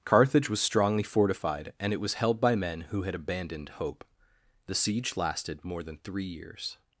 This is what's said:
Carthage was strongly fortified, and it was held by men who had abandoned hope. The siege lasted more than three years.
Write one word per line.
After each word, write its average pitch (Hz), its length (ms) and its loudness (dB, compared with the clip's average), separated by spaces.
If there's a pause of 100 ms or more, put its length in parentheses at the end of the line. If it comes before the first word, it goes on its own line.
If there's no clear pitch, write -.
Carthage 135 460 6
was 107 100 -2
strongly 104 440 2
fortified, 87 760 0
and 101 140 0
it 92 80 -4
was 101 140 -4
held 113 260 0
by 120 140 4
men 85 260 -2
who 95 220 -4
had 92 120 -4
abandoned 82 540 -6
hope. - 340 -6 (640)
The 98 100 -6
siege 113 420 -2
lasted 80 460 -4
more 87 200 -6
than 80 160 -12
three 95 260 -6
years. - 520 -10 (240)